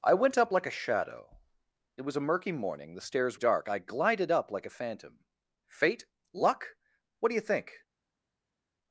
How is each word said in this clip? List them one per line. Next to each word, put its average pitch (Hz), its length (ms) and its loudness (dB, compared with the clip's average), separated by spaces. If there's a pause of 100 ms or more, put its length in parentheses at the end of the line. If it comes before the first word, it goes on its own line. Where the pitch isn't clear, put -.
I 147 120 6
went 262 220 2
up 233 140 4
like 185 160 2
a - 160 -6
shadow. 90 580 -4 (580)
It 127 40 -12
was 139 140 -4
a 143 60 0
murky 175 320 0
morning. 82 400 -6
The 90 80 -12
stairs 127 360 -2
dark. 107 340 2
I 101 120 -2
glided 165 520 0
up 151 180 0
like 101 160 -6
a - 120 -16
phantom. - 480 -10 (400)
Fate? - 400 -2 (280)
Luck? 220 420 0 (440)
What 226 100 2
do 240 60 -2
you 214 60 0
think?" - 420 -4 (1080)